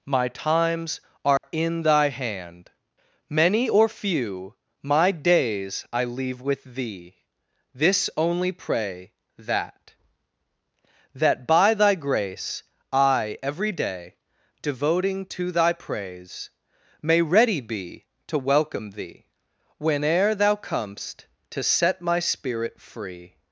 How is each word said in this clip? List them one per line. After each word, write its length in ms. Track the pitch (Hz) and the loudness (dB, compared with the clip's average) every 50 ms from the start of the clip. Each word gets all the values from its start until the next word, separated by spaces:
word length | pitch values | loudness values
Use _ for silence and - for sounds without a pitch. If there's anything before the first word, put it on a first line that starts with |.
| _ | _
My 240 | 135 139 127 123 | 0 0 0 0
times 720 | 127 - - - 156 160 165 165 165 165 165 165 156 - - _ _ _ _ _ | 0 -4 -4 -2 0 2 2 2 0 0 -2 -4 -8 -8 -10 _ _ _ _ _
are 220 | 143 139 139 - _ | 2 2 2 0 _
in 320 | - 160 165 165 170 165 156 | -4 -2 0 0 -2 0 2
thy 260 | 156 151 151 147 143 | 4 4 4 4 2
hand! 640 | 135 131 131 113 104 95 90 85 87 87 90 - _ _ _ _ _ _ _ _ _ _ _ _ | 0 -4 -4 -4 -4 -6 -8 -12 -14 -18 -20 -20 _ _ _ _ _ _ _ _ _ _ _ _
Many 380 | 147 156 160 180 202 226 254 | 2 4 4 4 4 2 2
or 220 | 247 175 208 220 | 4 6 4 4
few, 680 | 214 - - - 202 180 143 120 104 95 92 92 98 - _ _ _ _ _ | 4 2 -4 -2 0 0 0 0 -2 -4 -8 -10 -12 -16 _ _ _ _ _
my 300 | - 139 147 156 170 196 | -2 2 2 4 4 2
days 760 | 185 156 139 175 175 165 135 117 107 98 98 98 - - - _ | 2 0 2 4 4 4 4 0 -2 -4 -4 -6 -8 -10 -10 _
I 120 | - 120 127 | -4 -2 -2
leave 360 | 120 120 127 131 127 127 123 | -2 -4 -4 -4 -4 -6 -4
with 240 | 127 139 139 135 _ | -2 -2 -2 -2 _
thee, 520 | 131 120 127 127 113 101 90 87 87 _ _ _ _ _ _ _ _ _ _ _ _ _ | -10 -6 -6 -6 -4 -6 -10 -14 -16 _ _ _ _ _ _ _ _ _ _ _ _ _
this 360 | 123 147 180 196 - - - _ | 0 2 2 2 2 -4 -4 _
only 340 | - 160 170 170 175 180 180 | 0 0 0 0 0 -2 -4
pray, 600 | 185 _ - - 139 117 107 98 92 90 92 101 _ _ _ _ _ | -4 _ -4 -2 -2 -2 -2 -4 -6 -10 -14 -16 _ _ _ _ _
That 560 | - 110 113 113 101 90 - _ _ _ - _ _ _ _ _ _ _ _ _ _ _ _ _ _ _ _ _ _ _ _ _ _ _ _ _ | -14 -4 -2 -2 -2 -2 -4 _ _ _ -20 _ _ _ _ _ _ _ _ _ _ _ _ _ _ _ _ _ _ _ _ _ _ _ _ _
That 320 | 131 156 147 127 - 127 | 0 2 2 2 0 2
by 300 | 120 160 170 190 214 226 | 4 4 6 6 4 4
thy 180 | 190 208 208 196 | 4 4 4 4
grace, 680 | 170 139 139 135 110 101 95 92 - - - - - _ _ _ _ _ _ | 2 0 0 0 0 0 -2 -6 -10 -10 -10 -10 -12 _ _ _ _ _ _
I, 460 | - 135 139 135 135 123 110 110 104 - - | 2 4 4 4 4 2 0 -2 -6 -4 -6
every 280 | 139 147 156 208 214 | -6 -4 -2 -4 -4
day 440 | 180 151 127 98 95 90 85 92 _ _ _ _ _ _ _ _ _ _ - | -2 -2 -4 -4 -4 -6 -10 -14 _ _ _ _ _ _ _ _ _ _ -6
Devoting 640 | 151 135 120 143 151 170 180 180 196 190 196 190 | -6 -2 0 0 2 2 2 0 -2 -2 -4 -8
to 260 | _ - - 180 180 | _ -6 -4 -4 -2
thy 220 | 165 170 165 170 170 | 0 2 2 2 0
praise, 760 | _ - - 127 107 101 92 90 90 92 92 - - - - _ _ _ _ _ _ _ _ _ _ - | _ -6 -6 -6 -6 -6 -8 -10 -12 -14 -16 -14 -16 -16 -16 _ _ _ _ _ _ _ _ _ _ 0
May 180 | 156 165 170 | 2 2 2
ready 400 | 170 151 165 208 247 240 196 143 | 2 4 4 4 4 4 0 -4
be 440 | 117 110 113 101 92 87 87 87 _ _ _ _ _ | -4 -4 -6 -6 -6 -8 -12 -16 _ _ _ _ _
To 120 | - - 143 | -4 -4 -2
welcome 520 | 131 131 139 151 156 151 - 98 107 104 | 0 4 2 2 2 0 -4 -8 -8 -8
thee 340 | 98 107 95 85 87 - _ _ _ _ _ _ _ _ _ _ _ _ | -8 -10 -10 -10 -12 -20 _ _ _ _ _ _ _ _ _ _ _ _
Whene'er 540 | 151 156 147 143 147 151 165 180 196 214 220 | -2 0 0 0 0 0 2 2 2 0 2
thou 220 | 185 208 208 208 | 2 2 2 2
com'st 680 | 208 - - 160 127 110 98 101 - - - - - - _ _ _ _ _ | 0 -4 -4 -4 -4 -4 -4 -8 -12 -12 -14 -14 -16 -20 _ _ _ _ _
to 100 | - 139 | -8 -4
set 400 | 127 - - - 175 165 180 - | -2 -2 0 2 2 0 0 0
my 160 | 175 175 170 | -2 0 0
spirit 640 | 175 160 - - _ - 131 117 113 113 113 _ _ | 0 0 -4 -6 _ -4 -4 -2 -2 -4 -6 _ _
free. 560 | - - - 120 104 95 90 87 87 87 _ _ _ _ | -20 -16 -10 -10 -8 -8 -8 -10 -14 -18 _ _ _ _